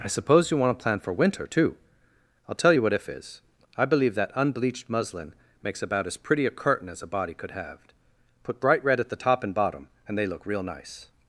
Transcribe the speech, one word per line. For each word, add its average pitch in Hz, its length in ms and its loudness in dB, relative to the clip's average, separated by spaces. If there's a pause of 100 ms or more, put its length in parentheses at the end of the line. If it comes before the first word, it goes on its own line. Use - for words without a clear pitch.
I - 40 -8
suppose 151 420 4
you 160 80 2
want 127 200 2
to - 60 -20
plan 107 160 0
for 95 140 -6
winter, 147 320 0
too? 160 300 0 (760)
I'll 110 60 -4
tell 170 180 4
you 139 100 4
what 104 120 2
if - 160 -4
is, - 320 -14 (340)
I 120 80 2
believe 135 300 2
that 98 200 -2
unbleached 127 540 -2
muslin 107 460 -6 (280)
makes 98 200 -6
about 98 240 0
as 87 100 -6
pretty 147 300 0
a 113 40 2
curtain 123 380 -2
as 85 140 -14
a - 40 -14
body 90 280 -4
could - 180 -12
have; 80 300 -10 (600)
put - 200 -6
bright 143 200 4
red 131 200 2
at - 80 -6
the - 100 -6
top 127 240 2
and 98 100 -4
bottom, 82 360 -2 (180)
and 104 100 -4
they 104 80 0
look 87 200 -6
real 101 160 -2
nice." 82 460 -12 (220)